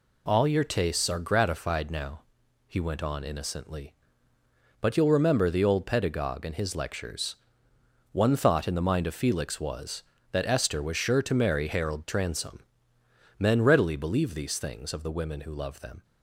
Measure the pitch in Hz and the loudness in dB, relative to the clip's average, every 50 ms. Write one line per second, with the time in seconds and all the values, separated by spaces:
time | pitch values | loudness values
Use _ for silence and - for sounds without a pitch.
0 | _ _ _ _ _ - 104 110 139 151 151 151 143 - - 101 87 85 - - | _ _ _ _ _ 2 4 4 4 4 2 2 0 0 0 0 0 2 0 0
1 | - - 87 85 87 - 104 110 117 90 80 - - 87 82 78 78 76 80 78 | -2 -2 -2 -4 -2 2 2 2 4 2 0 -4 -2 -2 -2 -2 -2 -4 -6 -6
2 | 71 69 73 - _ _ _ _ _ _ _ _ _ _ - 98 82 82 78 76 | -6 -8 -10 -14 _ _ _ _ _ _ _ _ _ _ -4 -4 -2 -2 -4 -4
3 | 82 76 73 71 67 71 73 73 73 - - 76 - - 80 76 69 - _ _ | -4 -4 -4 -6 -6 -8 -8 -8 -8 -8 -8 -10 -10 -10 -12 -12 -12 -14 _ _
4 | _ _ _ _ _ _ _ _ _ _ _ _ _ _ _ _ - 113 - 165 | _ _ _ _ _ _ _ _ _ _ _ _ _ _ _ _ -2 0 4 4
5 | 156 151 151 143 151 165 156 113 92 87 85 92 98 101 98 95 95 - 120 120 | 4 6 6 6 6 4 4 4 4 4 4 4 4 6 4 4 2 0 0 0
6 | 98 85 80 82 71 67 64 71 80 82 80 - 104 90 - 82 69 65 - - | 0 0 -2 -2 -4 -4 -4 -6 -8 -8 -6 -6 -6 -4 -4 -6 -6 -6 -8 -12
7 | - 58 - - - - - _ _ _ _ _ _ _ _ _ _ _ _ _ | -12 -12 -8 -8 -8 -8 -8 _ _ _ _ _ _ _ _ _ _ _ _ _
8 | _ _ - 92 107 123 139 139 - 117 85 78 - - 90 85 87 95 92 90 | _ _ 2 2 4 4 4 4 4 4 4 4 2 0 0 2 2 2 2 2
9 | 85 85 - - - 123 104 82 73 - - - 78 73 64 60 - - - - | 0 -2 -2 0 0 0 2 0 -2 -4 -6 -6 -6 -6 -6 -8 -10 -12 -12 -12
10 | _ _ _ _ _ _ - 95 - - 123 131 - - - 76 73 80 80 - | _ _ _ _ _ _ -2 -2 0 2 0 0 0 -2 -2 -2 -4 -4 -4 -2
11 | - - 123 135 131 - 147 123 120 101 78 73 76 78 - 90 80 78 76 76 | 0 2 2 2 2 2 0 2 2 2 2 0 -2 -2 -2 -2 -2 -2 -4 -6
12 | 78 - - 101 95 87 80 - - - - - _ _ _ _ _ _ _ _ | -8 -4 -2 -2 -2 -2 -2 -4 -8 -10 -14 -18 _ _ _ _ _ _ _ _
13 | _ _ _ _ _ _ _ _ 98 107 117 117 113 127 160 147 98 82 78 71 | _ _ _ _ _ _ _ _ 2 4 4 6 6 6 6 6 6 2 -2 -4
14 | 73 80 95 139 165 117 80 76 71 67 - - - 76 58 55 67 - - 78 | -4 -2 0 -2 -2 -2 -4 -8 -6 -6 -6 -6 -6 -8 -10 -10 -10 -10 -10 -6
15 | 78 80 78 85 80 78 76 71 - 80 76 71 71 67 - - - - - 82 | -6 -6 -4 -4 -4 -6 -6 -8 -8 -10 -8 -8 -8 -8 -10 -12 -16 -16 -16 -16
16 | _ _ _ _ | _ _ _ _